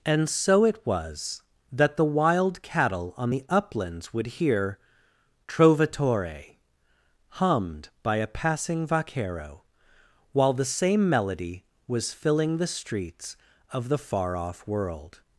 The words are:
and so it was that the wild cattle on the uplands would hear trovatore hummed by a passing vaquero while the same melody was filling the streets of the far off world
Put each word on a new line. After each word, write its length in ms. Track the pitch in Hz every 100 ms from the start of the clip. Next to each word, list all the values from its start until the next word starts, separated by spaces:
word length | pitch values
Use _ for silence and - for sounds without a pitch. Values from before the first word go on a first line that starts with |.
and 220 | - 156 160
so 380 | - - 196
it 140 | 226 208
was 580 | - 90 80 76 - - _ _ _
that 240 | 127 147
the 100 | 147
wild 560 | 151 147 156 175 190 180
cattle 520 | - 170 127 92 87 -
on 140 | 123
the 160 | 131 131
uplands 640 | 185 202 - 87 85 -
would 260 | 113 113 -
hear 400 | 160 107 98 98 _ _ _ _ _ _ -
trovatore 1080 | - 165 156 156 - 139 110 87 73 - _ _ _ _ _ _ _ _
hummed 600 | - 185 139 90 76 76 _
by 140 | 110 107
a 100 | 107
passing 580 | - 160 156 - 165
vaquero 800 | 160 165 156 135 98 85 76 73 _ _ _ _ _ _ _
while 200 | 139 135
the 120 | 131
same 440 | 131 - 185 208 190
melody 560 | 131 98 85 87 90 _ _ -
was 260 | 120 -
filling 440 | - 156 151 156 160
the 100 | 175
streets 720 | - - 107 82 - - - _ _ _
of 160 | 131 120
the 120 | 147
far 360 | - 101 90
off 320 | 90 87 87 -
world 540 | 104 95 78 78 - _